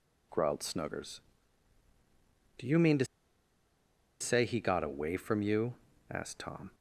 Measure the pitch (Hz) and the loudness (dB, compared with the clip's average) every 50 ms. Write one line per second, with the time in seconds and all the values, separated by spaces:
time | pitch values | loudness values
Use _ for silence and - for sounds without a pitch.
0 | _ _ _ _ _ _ - - 82 73 73 - - - - 87 78 - - 76 | _ _ _ _ _ _ 0 0 2 2 0 -2 -6 -8 -6 -6 -6 -6 -6 -8
1 | 76 - - - _ _ _ _ _ _ _ _ _ _ _ _ _ _ _ _ | -10 -10 -16 -18 _ _ _ _ _ _ _ _ _ _ _ _ _ _ _ _
2 | _ _ _ _ _ _ _ _ _ _ _ - - 120 151 170 170 160 147 139 | _ _ _ _ _ _ _ _ _ _ _ -10 -2 2 4 6 6 6 6 4
3 | 127 - _ _ _ _ _ _ _ _ _ _ _ _ _ _ _ _ _ _ | 2 -2 _ _ _ _ _ _ _ _ _ _ _ _ _ _ _ _ _ _
4 | _ _ _ _ - - 123 120 120 - - 110 - 98 92 85 78 73 69 71 | _ _ _ _ -2 0 2 2 2 2 0 -2 2 2 2 2 0 -2 -4 -4
5 | 76 78 90 90 - - 113 104 101 104 107 107 113 123 123 - _ _ _ _ | -4 -2 -4 -4 -2 -2 0 0 2 2 2 2 0 -2 -6 -10 _ _ _ _
6 | _ _ - - - - - - - - - - - 185 - _ | _ _ -8 -8 -8 -8 -12 -12 -12 -12 -10 -12 -14 -16 -16 _